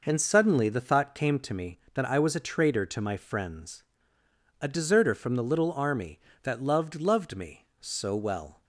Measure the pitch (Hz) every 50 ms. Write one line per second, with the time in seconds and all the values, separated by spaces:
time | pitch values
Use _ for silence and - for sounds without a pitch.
0 | - 143 156 156 - - - 208 220 220 175 131 110 107 107 123 120 - 143 139
1 | 143 - - - 151 147 143 135 - - 110 92 90 87 90 _ _ _ _ -
2 | 131 120 131 147 151 160 135 127 - - - - 160 151 123 107 98 - - 117
3 | 104 104 101 95 - - - 104 95 87 82 80 80 - - - _ _ _ _
4 | _ _ _ _ _ _ _ _ _ _ _ _ 147 143 139 170 160 156 202 226
5 | 220 139 104 - - 123 123 123 117 123 151 165 160 170 165 139 139 147 143 120
6 | 90 80 76 _ _ - - _ _ 135 120 117 131 139 151 160 160 156 151 151
7 | 160 196 220 226 175 - - 98 90 78 - - _ _ _ _ - - - -
8 | - 101 101 107 104 107 95 85 76 71 - _ _